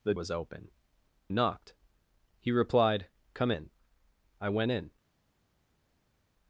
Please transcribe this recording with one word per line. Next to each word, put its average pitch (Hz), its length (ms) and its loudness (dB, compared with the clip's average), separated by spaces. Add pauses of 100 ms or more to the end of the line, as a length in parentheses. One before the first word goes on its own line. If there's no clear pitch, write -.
The 107 100 0
was 87 180 -4
open. - 380 -8 (600)
knocked. 104 440 -2 (640)
He 123 120 -2
replied, 113 560 2 (260)
"Come 123 180 0
in." 80 200 -4 (720)
I 101 100 -4
went 113 220 0
in. 90 200 -4 (1600)